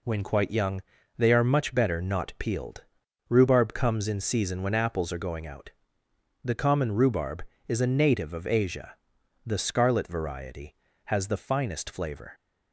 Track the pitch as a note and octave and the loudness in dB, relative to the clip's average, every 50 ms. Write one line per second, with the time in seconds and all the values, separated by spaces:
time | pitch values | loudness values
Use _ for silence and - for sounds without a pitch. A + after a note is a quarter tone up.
0 | _ A#2 A2 G2+ F#2+ - - G#2 G#2 - G#2 A2 G2+ F#2+ G2 F#2 - _ _ _ | _ -2 -4 -4 -2 0 0 0 0 2 0 -2 -2 -2 -4 -6 -10 _ _ _
1 | _ _ _ - A#2 A2+ A#2+ A#2+ A#2+ B2 C3+ D3 - - B2+ B2 A#2 F#2 E2+ E2+ | _ _ _ 2 4 6 6 6 4 4 2 2 0 0 0 0 2 2 0 -2
2 | F2+ F#2 G2 F#2 D#2 - - _ - A2+ G2+ D2+ B1+ A#1 - - _ _ _ _ | -2 -2 -2 -2 -2 -6 -8 _ -4 -4 -4 -4 -6 -10 -12 -16 _ _ _ _
3 | _ _ _ _ _ _ A#2+ B2 C3 B2 C3 B2 A#2 A2 - - - A#2+ A2 A2 | _ _ _ _ _ _ 6 6 8 8 6 4 4 2 0 0 0 0 0 0
4 | G2+ G#2+ G#2 G2 F#2 - - A#2 G2+ F2+ F#2 F#2 F#2+ G2 G#2 A2 A2+ A#2 - G2 | -2 -2 -4 -4 -4 -2 0 0 0 0 -2 -4 -2 -2 -2 -2 -2 -2 -2 -2
5 | F2 E2 F2 E2+ F#2 F2+ E2 D#2+ D#2 D2+ C#2+ C#2 - - _ _ _ _ _ _ | -2 -2 -4 -6 -4 -6 -6 -6 -8 -10 -14 -14 -18 -20 _ _ _ _ _ _
6 | _ _ _ _ _ _ _ _ - B2 A#2 - - C#3+ C#3+ C#3+ C3+ A2+ G2+ G#2+ | _ _ _ _ _ _ _ _ -4 -4 -4 0 2 2 2 2 2 0 4 4
7 | C3 C3+ G#2+ F2 D2 C2+ D2+ F2 - - _ _ _ - A#2+ A2+ B2+ B2 B2+ C#3 | 4 4 4 0 -4 -4 -6 -10 -10 -14 _ _ _ -4 -2 0 0 2 2 2
8 | D3+ D3+ B2 - E2+ D2 E2+ E2 F2 - A2+ A2 G2+ F2 - D2 - - - _ | 4 4 2 2 -2 -6 -8 -8 -4 0 0 0 0 -2 -6 -10 -12 -14 -20 _
9 | _ _ _ _ _ _ _ _ _ A2+ G#2+ F#2+ - - - B2+ A#2+ B2+ B2 G#2+ | _ _ _ _ _ _ _ _ _ -4 -4 -4 -4 -4 2 2 4 4 4 2
10 | - - F2 E2 D#2+ D2 C2+ C2+ C2+ C2 - C#2+ D2 D2 _ _ _ _ _ _ | -2 -2 -4 -4 -4 -4 -8 -10 -12 -12 -12 -14 -16 -16 _ _ _ _ _ _
11 | _ - G#2+ G2+ F#2+ G2+ G#2+ - - - C3+ C#3 C#3+ G#2+ E2 - - - - - | _ -4 -2 -2 0 -2 -4 -6 -2 -4 -2 -2 -2 -4 -6 -8 -10 -10 -8 -6
12 | F2 D#2 D2 C2 A#1 - - _ _ _ _ _ _ _ | -6 -6 -6 -10 -14 -20 -20 _ _ _ _ _ _ _